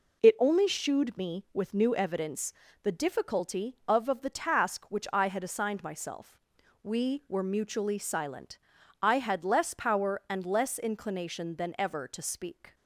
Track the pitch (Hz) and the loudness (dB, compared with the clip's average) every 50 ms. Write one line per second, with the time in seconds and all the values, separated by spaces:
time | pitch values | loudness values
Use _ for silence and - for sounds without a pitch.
0 | _ _ _ _ - 226 220 - 247 277 320 370 403 359 - - - 285 277 277 | _ _ _ _ 8 8 8 8 4 4 6 4 4 2 0 -2 -2 0 2 2
1 | 285 233 - - 185 175 165 190 - _ _ 190 190 - - 202 220 240 233 - | 0 -2 -2 -6 -6 -4 -4 -8 -10 _ _ -4 -4 -2 2 2 4 4 4 2
2 | 196 170 170 165 156 156 135 - - - _ _ - - - _ _ 208 175 - | 0 0 -2 -4 -4 -4 -4 -6 -8 -8 _ _ -20 -20 -20 _ _ -4 -2 0
3 | 285 359 - - 392 - 220 185 180 - - 185 202 247 - _ _ - 214 233 | -2 0 0 0 -2 0 0 -2 -2 -2 -4 -4 -4 -6 -8 _ _ 2 2 2
4 | 226 269 262 233 269 269 _ - - 330 320 240 175 190 - - - _ 196 208 | 4 0 -4 -2 -4 -8 _ -4 -2 2 2 4 2 2 -2 -10 -10 _ -6 -6
5 | - - - 202 190 196 190 196 180 175 - - 208 208 208 190 - 151 151 - | -4 -2 0 0 0 0 0 -4 -6 -6 -4 -4 -2 -2 -2 -6 -8 -10 -10 -8
6 | - 151 117 - - - - _ _ _ _ _ _ _ _ _ - 202 220 233 | -10 -10 -10 -12 -14 -20 -20 _ _ _ _ _ _ _ _ _ -8 -4 -2 0
7 | 247 254 269 285 _ _ 185 190 190 190 196 214 214 208 - 226 202 208 208 202 | 0 0 -2 -4 _ _ -4 -2 -2 0 0 -2 -2 -2 -4 -2 -2 -2 -2 -2
8 | - - - 165 151 143 127 123 - _ - _ _ _ _ _ - - _ _ | -4 -4 -4 -4 -4 -4 -8 -12 -14 _ -20 _ _ _ _ _ -20 -20 _ _
9 | - 208 240 277 247 220 196 180 160 190 220 294 339 - - - - 247 214 202 | 2 4 4 2 2 0 -2 -2 2 2 2 2 2 0 -6 -4 0 2 2 2
10 | 196 196 196 - _ - 196 190 180 180 190 220 262 262 - - - 226 220 - | 2 0 -2 -4 _ -6 -6 -4 -2 0 2 2 2 0 -4 -4 -4 -4 -4 -4
11 | - 220 196 180 175 170 - - 170 170 165 151 175 175 - - 196 190 - 151 | -4 -4 -4 -4 -4 -6 -6 -6 -6 -6 -4 -4 -6 -6 -2 -2 -2 -2 -2 -6
12 | 131 - - - 160 - - - 185 - - _ - - _ _ _ | -8 -8 -10 -8 -8 -8 -6 -6 -8 -10 -10 _ -20 -20 _ _ _